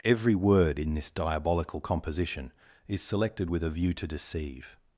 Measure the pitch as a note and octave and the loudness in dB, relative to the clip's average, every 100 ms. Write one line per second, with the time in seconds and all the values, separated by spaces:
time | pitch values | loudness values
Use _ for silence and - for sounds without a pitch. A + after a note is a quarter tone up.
0 | A2 A#2 A2+ G2+ G2 G2 E2 D2 D#2 D#2 | 2 2 4 4 6 6 6 2 -2 -2
1 | - - D#2+ D#2 D#2+ F2 D#2+ D#2+ - E2+ | -2 -2 -2 0 0 0 0 -8 -2 -4
2 | D#2+ D#2 F2 - C2 _ _ _ - G2+ | -2 -4 -4 -4 -10 _ _ _ -6 -4
3 | - G2+ G#2+ - F2 E2+ E2 D#2 F2 E2+ | -2 0 -2 -2 -2 0 -2 0 0 0
4 | D#2 D#2 - E2 D2+ B1+ - - _ | -6 -6 -4 -6 -8 -12 -18 -20 _